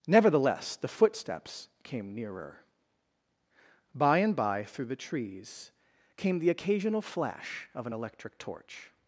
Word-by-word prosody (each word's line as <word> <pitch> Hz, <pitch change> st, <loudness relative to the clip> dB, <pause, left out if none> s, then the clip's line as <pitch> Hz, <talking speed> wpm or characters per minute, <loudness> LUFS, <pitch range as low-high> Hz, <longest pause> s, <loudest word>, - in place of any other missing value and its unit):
Nevertheless, 190 Hz, -8 st, +6 dB
the -, -, -5 dB
footsteps 445 Hz, 0 st, 0 dB
came 105 Hz, -6 st, -8 dB
nearer. 105 Hz, -5 st, -10 dB, 1.3 s
By 145 Hz, +3 st, +6 dB
and 210 Hz, +3 st, +4 dB
by, 105 Hz, -, 0 dB
through 100 Hz, +6 st, -8 dB
the 130 Hz, +2 st, -5 dB
trees, 95 Hz, -7 st, -8 dB, 0.5 s
came 185 Hz, -3 st, +1 dB
the 170 Hz, +1 st, +4 dB
occasional 205 Hz, +5 st, +1 dB
flash 165 Hz, -7 st, -6 dB
of 125 Hz, -, -8 dB
an 120 Hz, -, -6 dB
electric 110 Hz, -1 st, -10 dB
torch. -, -, -13 dB
145 Hz, 125 wpm, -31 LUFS, -, 1.3 s, Nevertheless